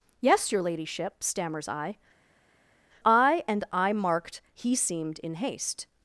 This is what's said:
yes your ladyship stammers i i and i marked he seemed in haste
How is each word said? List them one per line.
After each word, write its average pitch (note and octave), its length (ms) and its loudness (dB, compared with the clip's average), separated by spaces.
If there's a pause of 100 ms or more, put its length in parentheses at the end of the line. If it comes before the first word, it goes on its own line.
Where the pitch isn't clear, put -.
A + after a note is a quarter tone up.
(180)
yes D4+ 320 4
your G3 120 0
ladyship E3+ 600 -6
stammers D#3 440 -4
i D3+ 320 -8 (1040)
i B3+ 420 6
and G#3 160 0 (100)
i F#3 200 2
marked F3 480 0 (140)
he B3 200 -2
seemed D#3+ 440 -4
in E3 160 -8
haste - 520 -6 (180)